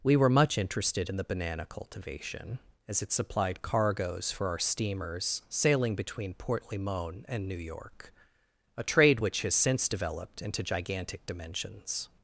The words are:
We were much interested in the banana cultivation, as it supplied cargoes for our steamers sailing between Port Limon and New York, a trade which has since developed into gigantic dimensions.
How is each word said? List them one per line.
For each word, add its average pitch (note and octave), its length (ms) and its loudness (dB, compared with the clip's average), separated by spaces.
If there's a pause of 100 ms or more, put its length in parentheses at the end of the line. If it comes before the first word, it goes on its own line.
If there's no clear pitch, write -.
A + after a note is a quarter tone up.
We C#3 120 8
were C3+ 140 8
much C#3 280 6
interested G2 540 0
in F#2+ 80 -4
the F#2+ 60 -2
banana E2 420 -4
cultivation, - 960 -10 (280)
as G#2 140 -2
it G#2 100 -6
supplied F#2+ 520 -2
cargoes G2 680 0
for - 160 -2
our F2 120 -2
steamers F#2+ 920 -2
sailing B2+ 460 2
between F#2+ 400 -6
Port - 360 -4
Limon G2 560 -4
and G#2 200 -4
New F#2 100 -4
York, - 560 -12 (640)
a A#2+ 60 -6
trade D3 380 8
which G#2+ 240 0
has G2 120 0
since - 320 2
developed E2+ 540 -4
into G#2 220 -4
gigantic F#2 600 -4
dimensions. F#2 840 -8 (140)